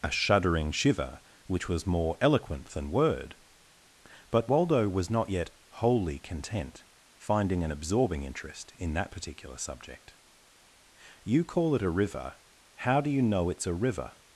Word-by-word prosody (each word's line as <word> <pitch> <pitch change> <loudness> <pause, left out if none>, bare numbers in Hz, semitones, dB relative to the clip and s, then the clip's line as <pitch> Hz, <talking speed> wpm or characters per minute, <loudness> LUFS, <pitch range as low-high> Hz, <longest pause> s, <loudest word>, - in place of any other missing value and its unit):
A - - -1
shuddering 85 -6 +3
shiver - - +1 0.3
which 90 -2 -3
was 85 -3 -2
more 85 -2 0
eloquent 125 - +2
than 70 +1 -7
word; - - +1 1.0
but 115 +1 +3
Waldo 150 -7 +4
was 95 -2 -2
not 115 -1 +1
yet 90 -4 -3 0.2
wholly 110 - +1
content, - - -8 0.3
finding 95 -4 +1
an 80 - -3
absorbing 85 - 0
interest 65 -2 -11
in 85 -4 -5
that 85 - -2
particular - - -12
subject. - - -10 1.1
"You 165 - +3
call 165 -4 +1
it 125 - 0
a 95 - +1
river: 100 +4 -2 0.4
how 130 +3 +3
do 145 - -2
you 140 -2 +2
know 100 -7 +2
it's 90 - -4
a 90 - 0
river?" 125 +8 -2
95 Hz, 150 wpm, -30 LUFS, 85-125 Hz, 1.1 s, Waldo